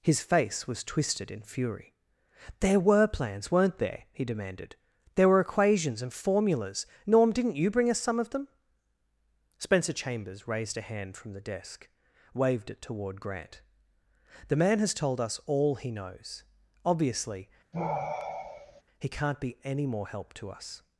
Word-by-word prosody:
His 160 -5 +4
face 175 -2 +2
was 125 -3 -5
twisted 155 -3 -1
in 110 - -12
fury. 110 0 -6 0.7
"There 200 0 +5
were 210 +3 +7
plans, 105 - -6
weren't 185 +1 +4
there?" - - -4
he 135 - -5
demanded. 100 -6 -8 0.4
"There 190 0 +7
were 190 0 +8
equations 185 - +3
and 125 0 -7
formulas. 175 - 0 0.2
Norm 225 +2 +7
didn't 245 -2 0
you 165 +7 +2
bring 240 +2 +3
us 235 - +2
some 235 -1 0
of 235 -1 -2
them?" 275 0 -4 1.1
Spencer 180 -4 +3
Chambers 105 -8 -7
raised 110 -1 -3
a 115 - -5
hand 100 -3 -9
from 105 - -14
the 100 +1 -14
desk, - - -10 0.5
waved 125 -4 0
it - - -16
toward 100 -4 -8
Grant. 95 -7 -10 0.9
"The 145 - +1
man 190 +8 +4
has 210 -3 +2
told 130 -5 -1
us 115 -3 -2
all 145 -1 +2
he 130 -2 -8
knows. 95 -4 -11 0.4
Obviously, 135 - -1 1.5
he 140 - -4
can't 145 0 -3
be 125 -3 -6
any 135 +1 -2
more 105 -5 -5
help - - -11
to - - -12
us." - - -12
140 Hz, 155 wpm, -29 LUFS, -, 1.5 s, were